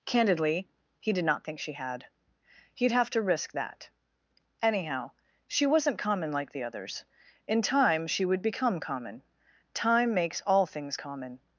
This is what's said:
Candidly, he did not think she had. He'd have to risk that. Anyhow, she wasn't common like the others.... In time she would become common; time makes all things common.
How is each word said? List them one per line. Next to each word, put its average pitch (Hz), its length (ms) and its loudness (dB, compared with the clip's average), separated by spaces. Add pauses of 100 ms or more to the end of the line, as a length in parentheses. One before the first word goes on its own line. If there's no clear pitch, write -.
Candidly, 180 600 2 (320)
he 214 140 -2
did 180 120 0
not 151 180 0
think 156 160 -8
she 151 140 -8
had. 127 320 -8 (680)
He'd 240 180 2
have 240 200 2
to 226 100 0
risk 185 300 0
that. - 380 -8 (720)
Anyhow, 160 500 0 (360)
she - 200 0
wasn't 285 320 2
common 185 320 0
like 143 200 -4
the 131 120 -6
others.... 110 420 -8 (420)
In 226 140 2
time 208 460 2
she 190 180 0
would 185 160 0
become 196 380 -2
common; 123 420 -8 (520)
time 233 400 2
makes 170 280 0
all 196 240 4
things 147 320 -8
common. 131 440 -10 (180)